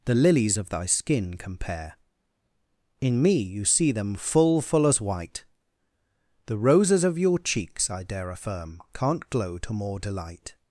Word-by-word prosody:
The 125 Hz, -, +1 dB
lilies 125 Hz, -, +4 dB
of 100 Hz, -3 st, -7 dB
thy 90 Hz, -, -6 dB
skin 90 Hz, -, 0 dB
compare; 85 Hz, -4 st, -10 dB, 1.1 s
In 125 Hz, -2 st, +1 dB
me 190 Hz, +6 st, +5 dB
you 100 Hz, -, -3 dB
see 155 Hz, -, +5 dB
them 100 Hz, -4 st, -5 dB
full 160 Hz, +8 st, +3 dB
full 155 Hz, 0 st, +2 dB
as 140 Hz, -4 st, +5 dB
white: 100 Hz, -6 st, -7 dB, 1.0 s
The 110 Hz, -, -4 dB
roses 180 Hz, -, +5 dB
of 175 Hz, -2 st, +1 dB
your 180 Hz, -1 st, +3 dB
cheeks, 115 Hz, -, -2 dB
I 90 Hz, -, -8 dB
dare 95 Hz, -1 st, -9 dB
Affirm, 90 Hz, -3 st, -10 dB
can't 150 Hz, +5 st, -3 dB
glow 95 Hz, -10 st, -4 dB
to 90 Hz, +5 st, -9 dB
more 100 Hz, -2 st, -6 dB
delight. 90 Hz, -4 st, -10 dB
105 Hz, 155 wpm, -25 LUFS, 90-150 Hz, 1.1 s, me